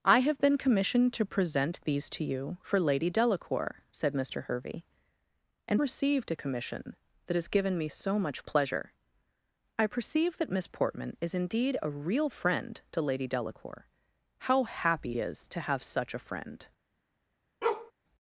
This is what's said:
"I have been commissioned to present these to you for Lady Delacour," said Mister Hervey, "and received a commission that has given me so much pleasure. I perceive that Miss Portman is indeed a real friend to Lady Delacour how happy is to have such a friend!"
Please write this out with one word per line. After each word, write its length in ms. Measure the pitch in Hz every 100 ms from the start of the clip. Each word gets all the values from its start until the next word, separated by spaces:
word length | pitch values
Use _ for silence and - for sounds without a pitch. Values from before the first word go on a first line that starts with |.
"I 140 | - 233
have 200 | 262 294
been 180 | 285 277
commissioned 560 | 269 208 196 240 247
to 120 | -
present 540 | 214 - 175 143 143 -
these 260 | - 143 -
to 120 | -
you 340 | 147 131 135 180
for 160 | - 196
Lady 320 | 160 139 170
Delacour," 720 | 214 240 190 - 135 76 - _
said 240 | - 151
Mister 260 | 139 131 -
Hervey, 420 | - 123 135 170 - _ _ _ _ _ _ _ -
"and 120 | 208
received 500 | 285 - 277 285 -
a 60 | 160
commission 640 | 139 127 - - - - _ _ -
that 80 | 170
has 120 | 165
given 300 | 196 190 180
me 100 | 156
so 320 | - 196 208
much 260 | 170 -
pleasure. 500 | - 147 143 80 - _ _ _ _ _ _ _ _ -
I 80 | 214
perceive 520 | - - 311 339 -
that 120 | 330
Miss 160 | 190 -
Portman 500 | - 127 - 123 -
is 160 | 170 180
indeed 420 | 180 226 262 254
a 80 | 151
real 380 | 143 151 247 302
friend 500 | - 180 139 - - _
to 100 | -
Lady 280 | 147 135 127
Delacour 580 | 127 104 - - - - _ _ _ _ _ -
how 160 | 262
happy 500 | 240 - 170 165 120 117
is 300 | 90 78 -
to 140 | 175
have 220 | 151 135
such 300 | - 139 123
a 60 | 120
friend!" 480 | - 90 76 76 - _ _ _ _ _ _ _ _ _ 466 - - _ _ _